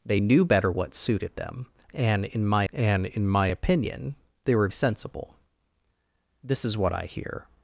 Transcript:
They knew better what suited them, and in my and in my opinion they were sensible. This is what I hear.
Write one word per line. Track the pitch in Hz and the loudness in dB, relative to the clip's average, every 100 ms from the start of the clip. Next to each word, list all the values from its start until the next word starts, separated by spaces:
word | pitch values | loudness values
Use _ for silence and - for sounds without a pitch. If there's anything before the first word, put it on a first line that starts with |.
They | - 101 | 0 0
knew | 101 139 | 4 4
better | 175 98 - | 6 2 2
what | 87 90 | -2 -4
suited | - - 104 - - | -2 0 0 -4 -10
them, | - - 123 _ - | -10 -12 -16 _ -16
and | - 113 104 | -4 0 0
in | 101 113 104 | -2 -2 0
my | 104 98 | 2 0
and | - 110 98 95 | 0 0 0 -2
in | - 101 | -2 0
my | 98 95 | 2 0
opinion | 90 - 180 113 - 135 143 _ _ | 0 0 0 -2 -6 -10 -12 _ _
they | - | 0
were | 117 98 | 2 2
sensible. | - 131 113 - - - _ _ _ _ _ _ _ _ _ _ _ | 2 0 -2 -8 -10 -14 _ _ _ _ _ _ _ _ _ _ _
This | 131 135 120 | -2 2 2
is | 104 | 2
what | 92 | 0
I | 87 | 0
hear. | 85 - - - - _ | -6 -8 -10 -10 -14 _